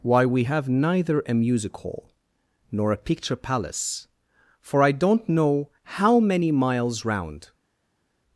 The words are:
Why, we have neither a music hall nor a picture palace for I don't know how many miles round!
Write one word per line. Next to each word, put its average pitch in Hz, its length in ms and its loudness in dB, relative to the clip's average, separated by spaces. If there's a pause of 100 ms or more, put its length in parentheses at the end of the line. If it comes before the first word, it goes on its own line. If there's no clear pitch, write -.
Why, 123 240 4
we 127 200 2
have 135 260 -2
neither 156 520 0
a 120 140 -4
music 117 420 0
hall - 340 -12 (600)
nor 104 220 0
a 101 40 0
picture - 400 -4
palace - 720 -6 (540)
for 139 220 2
I 143 80 6
don't 185 360 0
know 147 420 0 (140)
how 226 360 2
many 180 320 2
miles 123 540 0
round! 87 440 -4 (880)